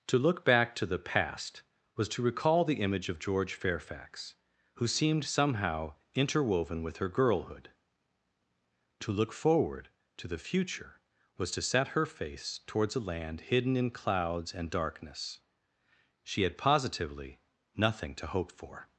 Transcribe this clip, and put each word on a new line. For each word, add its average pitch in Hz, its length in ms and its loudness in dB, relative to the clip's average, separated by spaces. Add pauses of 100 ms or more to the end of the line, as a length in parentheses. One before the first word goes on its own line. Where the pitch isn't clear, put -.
To 127 120 4
look 170 240 2
back 120 320 6
to - 100 -2
the 87 140 -2
past - 640 -2 (340)
was 107 140 -2
to - 120 -4
recall 156 440 2
the 139 160 0
image 98 280 0
of 85 100 -6
George 95 340 0
Fairfax, - 800 -6 (400)
who 120 120 0
seemed 156 380 2
somehow 95 680 0 (220)
interwoven 92 680 2
with 80 140 -6
her 95 120 -2
girlhood; 98 600 0 (1300)
to - 120 -4
look 107 200 2
forward 104 580 2 (280)
to - 100 -10
the 85 120 -4
future - 640 -4 (380)
was 90 140 -2
to - 100 -2
set 131 280 0
her 156 160 0
face - 600 -8
towards 107 300 0
a 131 40 0
land 82 420 -4
hidden 127 340 2
in 123 140 2
clouds 87 640 -2
and 85 160 -4
darkness. 78 720 -4 (840)
She - 180 -2
had 90 160 2
positively 80 840 0 (360)
nothing 101 400 0
to - 120 -8
hope 92 240 -2
for. - 360 -16 (100)